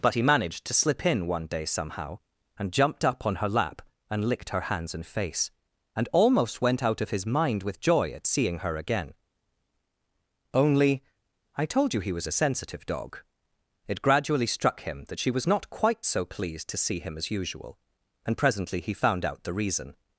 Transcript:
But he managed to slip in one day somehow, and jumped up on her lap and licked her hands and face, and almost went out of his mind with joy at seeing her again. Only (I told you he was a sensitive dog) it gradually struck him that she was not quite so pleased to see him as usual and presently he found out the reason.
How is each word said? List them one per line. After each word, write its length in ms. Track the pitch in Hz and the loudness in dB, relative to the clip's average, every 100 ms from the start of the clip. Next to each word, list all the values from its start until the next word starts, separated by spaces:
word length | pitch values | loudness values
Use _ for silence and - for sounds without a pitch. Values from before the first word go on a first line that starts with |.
But 140 | 123 | 2
he 80 | 120 | 4
managed 440 | 123 147 87 - - | 4 4 2 -6 -2
to 80 | |
slip 320 | - 156 135 180 | 0 2 2 0
in 220 | 123 85 | 0 0
one 180 | 85 80 | -2 -2
day 200 | 80 78 | -4 -2
somehow, 540 | - 78 - 73 98 _ _ _ - | -4 -4 -6 -8 -10 _ _ _ -6
and 160 | 101 | -2
jumped 300 | 110 143 - | 2 2 4
up 220 | 139 120 110 | 0 2 -2
on 100 | 92 | -2
her 140 | 104 | 0
lap 320 | 113 90 - - _ _ | 0 0 -6 -20 _ _
and 180 | 107 110 | -2 0
licked 220 | 123 - | -2 -2
her 120 | 95 | -4
hands 320 | - 92 82 | -2 -4 -4
and 120 | 82 80 | -8 -6
face, 460 | - 92 - - _ _ _ _ - | -4 -4 -4 -6 _ _ _ _ -4
and 140 | 117 | 2
almost 500 | 165 233 240 117 - | 4 6 4 2 0
went 200 | 127 127 | 0 2
out 200 | 123 110 | 0 0
of 80 | 107 | 0
his 160 | 104 101 | -2 0
mind 380 | 139 160 104 | 0 2 0
with 180 | 98 - | -2 -2
joy 300 | - 165 82 | 2 4 2
at 140 | 64 - | -4 -2
seeing 340 | - 110 85 | 2 2 0
her 180 | 92 78 | -2 -4
again. 360 | 80 110 71 - _ _ _ _ _ _ _ _ _ _ _ _ _ | -2 -2 -4 -14 _ _ _ _ _ _ _ _ _ _ _ _ _
Only 500 | 131 147 139 143 135 _ _ _ _ _ - | 4 6 6 4 2 _ _ _ _ _ -6
(I 100 | 151 | 0
told 280 | 262 277 | 2 2
you 60 | 113 | 0
he 160 | 92 85 | -2 -4
was 100 | 78 | -4
a 140 | - | 0
sensitive 460 | 151 127 - 76 - | 0 0 -6 -10 -6
dog) 320 | 76 55 - _ _ _ _ _ _ - | -6 -6 -14 _ _ _ _ _ _ -8
it 160 | 98 | -2
gradually 440 | 135 139 143 147 117 | 4 2 2 0 0
struck 360 | - 131 - | 0 0 0
him 220 | - 71 69 | -8 -8 -10
that 100 | 90 | -4
she 120 | 131 | -2
was 140 | 123 165 | 0 0
not 240 | 202 - | 0 -2
quite 360 | - 220 233 - | 0 0 0 -2
so 180 | - | -2
pleased 460 | 90 - 90 80 - | -4 -4 -6 -6 -8
to 80 | 82 | -6
see 220 | - 87 | -4 -4
him 180 | 87 78 | -6 -8
as 120 | - | -4
usual 480 | 104 87 - 57 - _ _ _ _ - | -4 -4 -8 -14 -16 _ _ _ _ -4
and 120 | 113 | 2
presently 420 | 139 101 90 90 | 2 2 -2 -4
he 140 | 98 | -4
found 320 | 98 120 90 85 | 0 0 2 -2
out 180 | 71 | -4
the 80 | - | -4
reason. 460 | 92 104 - 67 - _ | -2 -2 -4 -8 -16 _